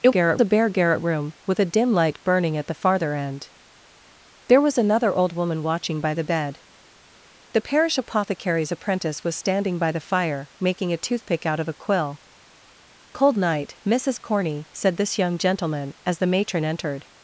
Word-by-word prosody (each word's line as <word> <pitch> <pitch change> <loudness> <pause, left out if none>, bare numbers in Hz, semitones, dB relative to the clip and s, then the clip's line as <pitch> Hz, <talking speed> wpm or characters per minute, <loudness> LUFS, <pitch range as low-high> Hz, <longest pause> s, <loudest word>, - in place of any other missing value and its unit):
It 250 - +9
garret 175 -7 +4
a 240 - +7
bare 215 +3 +4
garret 175 -4 +2
room, 155 -2 -2
with 190 +1 0
a 200 - +4
dim 225 +7 +2
light 165 -6 +2
burning 180 -4 +2
at 150 -1 -5
the 165 - -3
farther 180 -3 +1
end. 140 -1 -6 1.0
There 255 +3 +8
was 290 -3 +2
another 220 -2 +3
old 180 -2 +1
woman 170 -2 -2
watching 160 0 -2
by 155 0 -1
the 165 0 -2
bed; 150 -3 -2 0.9
the 225 - +2
parish 310 +4 +2
apothecary's 195 -9 -1
apprentice 175 -3 -3
was 170 -1 -1
standing 190 +1 0
by 165 -2 +1
the 160 -1 -5
fire, 160 -7 -2
making 185 -1 -1
a 165 - -4
toothpick 220 -10 -2
out 155 -1 0
of 160 - -3
a 160 - -5
quill. 155 -8 -2 0.9
"Cold 275 -3 +4
night, 165 -6 -1
Missus 250 +4 +1
Corney," 160 -8 -2
said 190 -2 0
this 205 +1 0
young 175 -2 +1
gentleman, 165 -7 -1
as 180 -2 0
the 185 -1 +1
matron 185 -4 0
entered. 155 -3 -4
175 Hz, 180 wpm, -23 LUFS, 160-200 Hz, 1.0 s, It